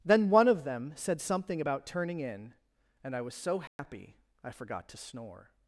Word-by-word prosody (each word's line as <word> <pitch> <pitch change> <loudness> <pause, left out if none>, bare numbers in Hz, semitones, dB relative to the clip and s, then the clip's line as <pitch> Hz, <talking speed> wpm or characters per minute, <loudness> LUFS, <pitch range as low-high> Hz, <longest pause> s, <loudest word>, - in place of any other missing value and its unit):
Then 210 0 +6
one 220 +3 +9
of 230 -10 +5
them 130 +1 -7
said 170 -1 -3
something 185 -3 -2
about 140 -2 -2
turning 175 -2 -4
in, 115 -3 -9 0.5
and 135 -1 -8
I 125 - -3
was 120 0 -9
so 180 +1 -2
happy 145 -5 -15 0.3
I - - -10
forgot - - -10
to - - -17
snore. 115 -8 -14
150 Hz, 190 wpm, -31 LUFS, 125-185 Hz, 0.5 s, one